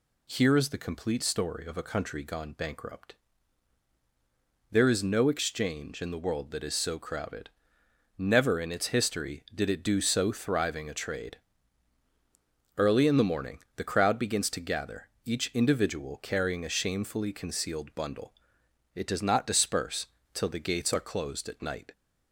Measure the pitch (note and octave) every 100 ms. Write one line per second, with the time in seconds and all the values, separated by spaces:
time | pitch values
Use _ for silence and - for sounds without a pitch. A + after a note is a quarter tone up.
0 | _ _ _ - B2+ C#3+ C#3 - - E2+
1 | - A2+ - - F2 D2+ E2 D#2+ - G#2
2 | F2 D2+ C#2 D#2+ D#2 D2 D#2+ - - -
3 | - - _ _ _ _ _ _ _ _
4 | _ _ _ _ _ _ _ A2 B2+ A2
5 | G2 G#2+ C3+ C#3+ - - G2 D#2 C#2+ -
6 | F2 E2+ F2+ D2+ C#2+ - D2 - - D#2+
7 | - D#2 D2+ - - _ _ _ _ _
8 | _ - F#2+ A#2 C3 E2 E2 E2+ - B2
9 | - F2 C#2+ D2 - - G2+ F#2 F#2+ G2+
10 | - G2+ F#2+ A2+ - F2 E2 D#2 D2+ D2
11 | - D2 A1+ - _ _ _ _ _ _
12 | _ _ _ _ _ _ _ - G#2 A2+
13 | D3 C#3 G2+ D#2+ C2 - _ - - G#2+
14 | G2 A2+ A2+ G#2 - - E2+ D#2+ C#2+ G2
15 | - _ - A#2+ - A#2+ A#2+ C#3 G2 D#2+
16 | C#2 - - G2 F#2 F2 E2 - G2 F#2+
17 | G#2 A2+ G#2 G2+ F2+ - - D#2+ D2 -
18 | D2+ - - _ _ _ _ _ _ F2+
19 | F#2+ F2+ G2 E2+ - - - F2 - -
20 | - _ _ - F#2 E2+ D#2 F2 - F#2+
21 | - G2 D2 - - - D#2 C2 - _
22 | _ _ _